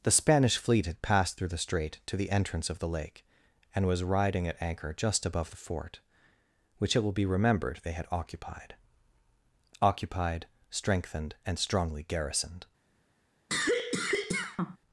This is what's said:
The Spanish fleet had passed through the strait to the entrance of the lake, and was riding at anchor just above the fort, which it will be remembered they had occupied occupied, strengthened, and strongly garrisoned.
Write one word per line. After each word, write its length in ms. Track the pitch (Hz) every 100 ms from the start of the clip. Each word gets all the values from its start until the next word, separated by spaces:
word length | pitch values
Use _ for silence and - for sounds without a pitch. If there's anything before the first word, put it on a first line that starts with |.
The 80 | -
Spanish 460 | - - 151 123 -
fleet 300 | - 117 85
had 160 | 80
passed 340 | - 101 92 -
through 120 | 90
the 100 | 87
strait 400 | - 87 78 - -
to 100 | 95
the 140 | 92
entrance 400 | 101 95 82 -
of 80 | 82
the 80 | 82
lake, 360 | 82 76 - _ _ _ _ _
and 100 | 95
was 180 | 95 90
riding 440 | 90 95 101 95 85
at 140 | -
anchor 320 | 85 82 76
just 340 | 78 110 - 92
above 240 | 85 82
the 60 | -
fort, 420 | - 82 - - _ _ _ _ _ _ _ _
which 160 | 101
it 40 | 127
will 120 | 104
be 140 | 101
remembered 560 | 98 92 117 107 64 -
they 100 | 87
had 140 | 82 -
occupied 640 | 87 - - - - - - _ _ _ _ _ _ _ _ _ -
occupied, 600 | 101 - 98 92 87 82 - _ _
strengthened, 640 | - - 95 - 80 78 -
and 140 | - 85
strongly 460 | - 98 85 76
garrisoned. 640 | 73 85 71 - - 87 - _ _ _ _ _ _ _ _ - - 480 - - - 403 - - - - 175 - _